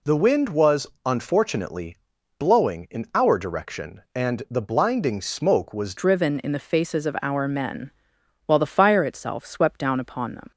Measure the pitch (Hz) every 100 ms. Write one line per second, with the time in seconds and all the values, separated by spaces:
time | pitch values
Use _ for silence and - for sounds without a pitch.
0 | 147 151 214 294 269 151 151 147 - _
1 | 127 123 - - 214 113 92 87 85 -
2 | _ _ _ _ 151 233 127 85 90 113
3 | 113 202 247 - 95 82 - - 78 -
4 | _ 127 127 120 - 127 104 117 202 254
5 | 147 101 - - 160 127 90 104 101 -
6 | 185 185 160 143 143 143 - 165 165 156
7 | 151 - 139 143 139 139 127 - 139 _
8 | _ _ _ _ - 151 147 - 202 208
9 | 143 - 120 120 - - 156 _ 139 131
10 | 123 - 117 - -